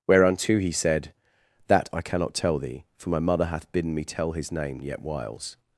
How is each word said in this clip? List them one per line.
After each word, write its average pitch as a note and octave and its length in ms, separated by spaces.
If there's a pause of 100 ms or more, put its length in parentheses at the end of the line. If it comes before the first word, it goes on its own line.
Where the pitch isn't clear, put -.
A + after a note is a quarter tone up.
Whereunto F#2+ 520
he F#2 120
said: D#2 420 (540)
"That F#2+ 240
I E2+ 100
cannot F2 320
tell D#2+ 260
thee C2+ 260 (100)
for - 140
my E2 100
mother E2+ 260
hath E2 260
bidden E2 240
me D#2 80
tell D#2+ 300
his D#2 180
name D2 300
yet C#2 200
whiles." B1+ 560 (200)